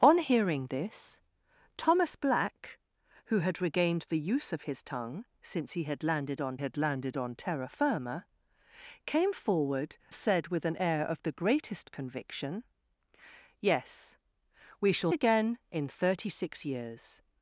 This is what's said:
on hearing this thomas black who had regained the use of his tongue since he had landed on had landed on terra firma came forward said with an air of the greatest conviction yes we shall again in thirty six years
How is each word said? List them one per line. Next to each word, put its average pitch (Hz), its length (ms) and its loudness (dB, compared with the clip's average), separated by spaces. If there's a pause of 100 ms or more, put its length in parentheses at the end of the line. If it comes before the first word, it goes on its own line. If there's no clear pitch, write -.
on 302 140 10
hearing 208 500 2
this - 540 -6 (560)
thomas 349 380 4
black - 640 0 (460)
who 226 120 2
had 175 240 0
regained 170 480 2
the 160 100 2
use 202 320 0
of 160 120 -6
his - 180 -6
tongue 131 440 -6 (180)
since - 300 -4
he 175 100 -2
had 143 200 -4
landed 147 380 0
on 131 160 -4
had 135 220 -4
landed 139 400 -2
on 123 160 -4
terra 135 340 -4
firma 160 580 -2 (760)
came 359 300 2
forward 143 640 0 (140)
said 185 360 0
with 170 180 -2
an 160 140 0
air 160 260 2
of - 180 -4
the 156 100 -2
greatest 226 580 0
conviction 139 720 -6 (960)
yes - 580 -2 (640)
we 202 140 4
shall 170 200 2
again 226 460 2 (120)
in 147 160 -2
thirty 180 400 0
six - 380 -4
years 120 560 -6 (200)